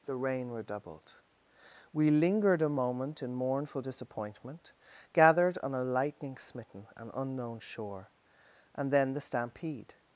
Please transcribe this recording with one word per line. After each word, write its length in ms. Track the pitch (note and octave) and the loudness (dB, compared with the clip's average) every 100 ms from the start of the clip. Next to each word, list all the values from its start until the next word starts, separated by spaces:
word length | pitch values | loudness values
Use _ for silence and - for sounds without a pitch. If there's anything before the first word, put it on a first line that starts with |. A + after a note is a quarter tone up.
The 100 | - | -6
rain 340 | B2+ C3 C3 B2 | -4 -2 -2 -4
redoubled. 720 | A#2 G#2+ G#2 F2 D#2 - - _ _ _ _ - - - | -8 -8 -8 -10 -16 -18 -20 _ _ _ _ -20 -20 -8
We 180 | D3+ D3+ | 2 4
lingered 520 | D3+ E3+ G#3+ G3+ F3 | 6 4 4 4 4
a 80 | D#3 | 2
moment 520 | C#3+ B2 B2+ C3+ D3+ | 2 0 -2 -6 -6
in 120 | B2+ | -6
mournful 480 | B2+ B2+ C3+ D3 C#3+ | -2 0 0 -2 -6
disappointment, 880 | C3 B2+ - - G#2 G2+ B2+ D#3+ - _ - - - | -6 -8 -10 -8 -8 -10 -16 -16 -18 _ -20 -20 -2
gathered 460 | - D#3+ D#3+ F3+ F3 | 8 8 8 2 0
on 160 | C#3 | -4
a 80 | C3 | -2
lightning 540 | B2+ B2+ D3 - C#3+ C3 | 0 0 0 -4 -10 -10
smitten 500 | - B2 A2 G2 G2+ - | -12 -12 -12 -16 -18 -14
and 140 | A#2 | -10
unknown 440 | B2 C3+ C3 A#2+ A2+ | -6 -4 -4 -6 -8
shore 540 | - - G#2 G2 F#2+ _ _ _ - - _ - | -10 -8 -8 -10 -14 _ _ _ -20 -20 _ -6
and 160 | C#3 | 2
then 220 | C#3 C3+ | 2 2
the 60 | C#3 | -2
stampede. 760 | - B2 A#2+ - D#3+ C3+ - - _ | -4 -4 -4 -6 -8 -8 -12 -20 _